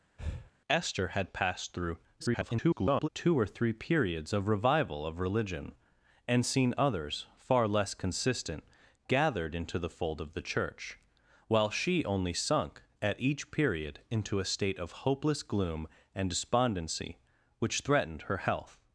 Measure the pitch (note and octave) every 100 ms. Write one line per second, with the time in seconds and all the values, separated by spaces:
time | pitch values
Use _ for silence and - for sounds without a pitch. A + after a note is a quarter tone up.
0 | _ - - - - _ - D3+ - -
1 | F#2 G2+ F#2 - F#2 F2 - - F2 E2
2 | _ _ - A#2 F#2+ A2+ E3 - - C3
3 | D#3 - F3+ D3+ G2+ - A#2 A2 - E3
4 | G2+ E2 D#2 G#2 G2 G#2 B2 D#3 F#2+ D2
5 | D#2 E2 F#2 G#2+ G#2 E2 D#2 - _ _
6 | _ _ - B2 A#2+ C3+ B2 - C#3 F#2+
7 | D2 - - - - B2+ A2 G#2 G2 -
8 | F#2+ E2 C3 B2 - D#2 - _ - _
9 | - B2+ D#3 G#2 D#2+ E2+ E2+ F2+ E2 -
10 | E2+ D#2 D#2 E2+ - - E2+ - - -
11 | _ _ _ - _ A2 G#2+ - - F3+
12 | - G2 F2+ E2+ - D3 D#2 - _ _
13 | G#2 - B2+ D3 - - C#3+ E2 D2+ -
14 | _ A2+ G#2 G2+ F2+ - G2 F#2 F2 -
15 | C3 C#3 D3+ D3 - G#2 F2 D#2+ D#2 -
16 | _ G2 F#2+ F2+ - A#2+ B2+ F#2 D#2+ -
17 | D#2+ - _ _ _ _ A2+ - - C#3+
18 | D#2+ D2+ - G2 - F2 - - _